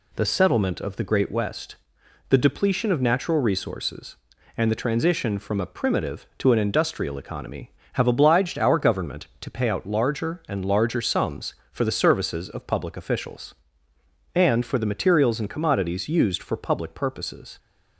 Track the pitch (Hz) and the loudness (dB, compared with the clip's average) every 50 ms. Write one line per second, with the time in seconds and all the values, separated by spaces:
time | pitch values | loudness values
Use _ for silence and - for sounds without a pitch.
0 | _ _ - - 104 - - - 185 185 143 110 98 92 87 - - 101 98 - | _ _ -4 -4 -2 -2 2 2 2 4 4 2 2 0 -2 -4 -6 -6 -4 -6
1 | 104 - 110 101 101 - 98 113 113 - - - - - - _ _ _ _ _ | -2 0 0 0 0 0 -2 -4 -4 -4 -6 -10 -14 -16 -18 _ _ _ _ _
2 | _ _ _ _ _ _ 139 123 123 139 - - - 202 185 - - 214 185 131 | _ _ _ _ _ _ 2 4 4 2 2 2 0 0 0 0 0 0 0 2
3 | 127 120 120 131 - - 165 156 127 110 98 - - - - - - - - - | 2 2 2 0 0 0 0 2 2 2 0 0 -4 -6 -8 -6 -8 -8 -8 -8
4 | - - - _ _ _ _ _ _ - _ - 113 113 110 107 - 120 113 117 | -16 -16 -20 _ _ _ _ _ _ -14 _ -2 0 0 0 0 0 0 0 2
5 | 131 175 170 - - 113 104 98 - - 104 98 101 - _ - - 262 196 107 | 2 0 0 0 -2 -2 -2 -2 -4 -4 -2 -2 -2 -4 _ -4 -2 0 0 0
6 | 80 71 71 - - _ _ _ - 135 120 110 104 101 98 147 165 - - - | -2 -4 -6 -8 -12 _ _ _ 4 4 4 4 2 2 2 0 0 0 -4 -6
7 | 92 71 69 69 - - 80 76 65 55 69 71 - - _ _ _ _ - - | -4 -4 -4 -8 -8 -8 -8 -8 -8 -8 -10 -12 -12 -14 _ _ _ _ 0 2
8 | 120 123 120 123 147 151 165 180 196 170 - - 110 123 151 156 139 131 104 95 | 2 2 4 4 6 6 6 4 2 -2 -2 0 2 2 2 4 2 2 2 2
9 | 87 73 67 71 - - _ _ - - - - 131 113 101 82 - 95 104 107 | -4 -6 -6 -10 -12 -16 _ _ -16 -12 -6 -2 -2 -2 -2 -2 -4 -2 0 0
10 | 117 139 147 - 160 165 170 175 _ - 101 98 92 98 98 104 113 117 - 120 | 0 0 -2 -2 -6 -6 -6 -8 _ -6 -6 -4 0 2 4 4 4 2 0 -2
11 | - - - 180 131 85 73 - - - - _ _ _ _ - - 107 - - | -4 -2 0 0 0 0 -4 -6 -10 -12 -14 _ _ _ _ -2 -2 0 0 4
12 | - 175 131 95 92 - - 82 92 - - 107 - - 110 95 - 85 - 92 | 4 4 4 4 0 -4 -4 -6 -6 -6 -10 -12 -4 -2 -2 -2 -2 -6 -8 -10
13 | - - 123 - - - - - - - - _ _ _ _ _ _ _ _ _ | -4 -4 -4 -4 -4 -12 -14 -14 -18 -20 -20 _ _ _ _ _ _ _ _ _
14 | _ _ _ _ _ _ _ 175 185 147 117 117 120 - - 120 110 104 101 - | _ _ _ _ _ _ _ 2 4 4 4 2 0 0 0 0 0 -2 -2 0
15 | - 185 180 156 139 120 113 110 110 98 - 151 165 160 139 104 90 85 87 98 | 2 4 4 6 4 4 2 0 -4 -6 -4 -2 0 2 2 2 2 0 -2 -4
16 | - - 160 175 135 98 90 - - - 117 - - - 151 - 82 - _ - | -4 0 2 2 4 2 2 -2 -4 -4 -6 -4 -2 -2 -2 -2 -2 -10 _ -4
17 | 143 131 - - - - - - - - - - _ _ _ _ _ _ _ | -4 -4 -4 -6 -10 -10 -10 -14 -16 -18 -20 -20 _ _ _ _ _ _ _